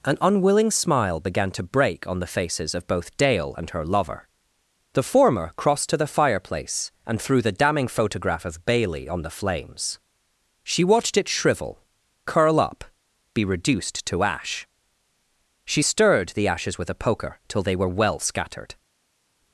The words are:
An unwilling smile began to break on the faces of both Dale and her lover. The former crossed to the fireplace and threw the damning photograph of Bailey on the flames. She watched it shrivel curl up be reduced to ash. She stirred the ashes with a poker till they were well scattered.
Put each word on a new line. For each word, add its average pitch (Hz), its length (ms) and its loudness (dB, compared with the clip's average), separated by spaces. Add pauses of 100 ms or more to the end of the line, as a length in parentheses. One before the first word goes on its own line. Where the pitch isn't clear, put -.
An 143 160 0
unwilling 202 520 4
smile 110 480 2
began 95 320 -2
to 95 120 -8
break 113 440 0
on 92 120 -4
the 90 140 -6
faces 87 400 -4
of 87 140 -6
both 90 300 -2
Dale 90 400 2
and 85 140 -8
her 82 120 -4
lover. 92 440 -2 (680)
The 135 100 2
former 139 540 4
crossed - 320 0
to 160 80 0
the 151 100 0
fireplace 95 840 -2 (140)
and 113 140 -2
threw 131 220 2
the 107 100 0
damning 143 360 0
photograph 95 580 -2
of 85 180 -10
Bailey 87 460 0
on 87 140 -4
the 80 60 -8
flames. 73 680 -6 (640)
She - 220 0
watched 220 320 4
it 190 100 0
shrivel 87 540 -2 (440)
curl 156 340 4
up - 240 -2 (500)
be 110 100 2
reduced 95 640 -2
to 92 180 0
ash. - 420 -4 (1000)
She - 160 0
stirred 147 500 4
the 104 180 0
ashes 87 300 -2
with 90 120 -6
a 92 40 -6
poker - 540 -4
till 104 140 -2
they 92 140 0
were 92 120 0
well 90 320 0
scattered. - 560 -8 (760)